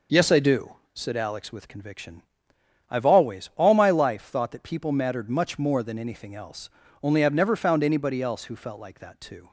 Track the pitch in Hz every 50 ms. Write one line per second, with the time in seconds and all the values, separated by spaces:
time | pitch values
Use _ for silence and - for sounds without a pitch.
0 | _ _ 139 170 170 - 180 147 139 143 135 110 - - - _ _ _ _ -
1 | - 131 120 117 113 107 107 104 - - - 104 - - - 104 98 104 98 -
2 | - - 82 87 _ _ _ _ _ _ _ _ _ _ _ _ _ _ 123 123
3 | 113 139 185 196 156 120 98 95 - - _ - 165 196 220 214 208 202 180 156
4 | 147 131 110 98 - - - 131 120 113 - 123 - - 165 160 - 156 143 139
5 | 135 127 123 123 107 107 123 156 175 - - - 143 143 143 127 110 117 110 113
6 | 117 117 110 - - 104 101 104 98 85 - - - - _ _ _ _ _ _
7 | - 147 151 156 147 147 147 156 190 214 226 - - 180 165 151 151 147 156 147
8 | 139 139 131 127 127 123 110 - - - 117 110 - 123 107 107 110 - 113 _
9 | - 87 92 _ - - 104 87 85 78